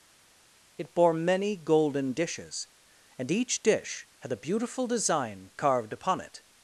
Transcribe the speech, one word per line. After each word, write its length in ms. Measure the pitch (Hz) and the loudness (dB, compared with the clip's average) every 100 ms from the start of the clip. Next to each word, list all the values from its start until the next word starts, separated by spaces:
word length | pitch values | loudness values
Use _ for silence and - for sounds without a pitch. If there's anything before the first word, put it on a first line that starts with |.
| _ _ _ _ _ _ _ - | _ _ _ _ _ _ _ -14
It 180 | 160 | -4
bore 180 | - 170 | 6 6
many 440 | 160 165 185 202 196 | 6 2 2 0 -4
golden 580 | 151 156 151 139 135 | 4 4 4 0 -2
dishes, 520 | 127 165 - 80 - - _ _ _ _ - | -2 -4 -4 -12 -12 -14 _ _ _ _ -10
and 140 | 131 | -2
each 320 | 202 247 - | -2 0 0
dish 460 | 220 151 - - - _ | 2 2 -2 -12 -14 _
had 120 | 123 | -8
a 40 | 123 | -6
beautiful 520 | 139 220 233 - 247 | -2 -2 -2 -4 -2
design 640 | 233 185 160 120 98 95 - | -2 0 0 -2 -8 -16 -2
carved 360 | 147 127 110 | 2 2 -2
upon 280 | 127 - 160 | -6 -2 -2
it. 220 | 80 - _ _ | -4 -18 _ _